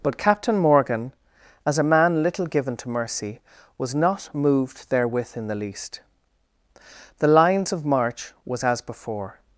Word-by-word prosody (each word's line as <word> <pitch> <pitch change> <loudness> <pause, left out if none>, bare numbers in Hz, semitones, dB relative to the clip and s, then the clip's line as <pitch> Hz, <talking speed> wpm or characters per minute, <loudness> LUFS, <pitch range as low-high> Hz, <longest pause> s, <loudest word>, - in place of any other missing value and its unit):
But 140 - -1
Captain 210 +2 +2
Morgan, 135 - +3 0.5
as 150 +1 +1
a 155 - +3
man 160 +1 +4
little 175 +1 -1
given 140 -6 -2
to 125 - -12
mercy, 115 -2 -5 0.4
was 130 +1 -5
not 180 +6 0
moved 135 -3 0
therewith 120 -1 -1
in 110 -2 -7
the 105 - -4
least." 105 -1 -9 1.2
The 150 - +2
lines 175 +5 +5
of 165 -5 -4
march 125 -4 -1
was 125 0 -6
as 120 -1 +1
before. 105 -5 -10
135 Hz, 150 wpm, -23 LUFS, 120-160 Hz, 1.2 s, lines